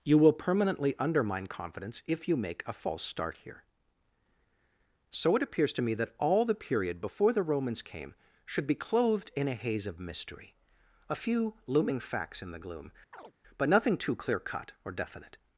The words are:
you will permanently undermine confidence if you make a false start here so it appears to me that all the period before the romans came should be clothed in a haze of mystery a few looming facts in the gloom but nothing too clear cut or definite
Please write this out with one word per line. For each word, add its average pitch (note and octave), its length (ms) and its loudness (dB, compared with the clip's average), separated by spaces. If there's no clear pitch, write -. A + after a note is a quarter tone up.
you D3 140 6
will D3+ 160 10
permanently F3 640 2
undermine A#2 480 2
confidence F2 600 -10
if D#3+ 200 -2
you E3+ 80 4
make F#2 300 -4
a A#2 80 -6
false E2 300 -6
start - 400 -4
here - 200 -16
so E3+ 240 2
it B3+ 80 2
appears D#3 300 0
to - 100 -2
me A2+ 100 2
that A2 240 -4
all F#3 260 4
the A#3 120 2
period F#2 440 -2
before G#3 340 2
the G#3+ 100 0
romans C3+ 400 -2
came D2 320 -12
should - 220 -4
be C#3+ 100 2
clothed A3 600 2
in C#3+ 120 0
a C3+ 60 -2
haze A2 320 -2
of F2 140 -6
mystery - 560 -10
a D3+ 80 -2
few A3+ 400 -2
looming C#3+ 320 2
facts - 420 -6
in F#2+ 80 -10
the E2+ 100 -10
gloom D#2+ 360 -12
but C#3 120 0
nothing G3+ 280 4
too - 180 -2
clear A2 240 -2
cut - 320 -8
or G2 80 -8
definite - 460 -10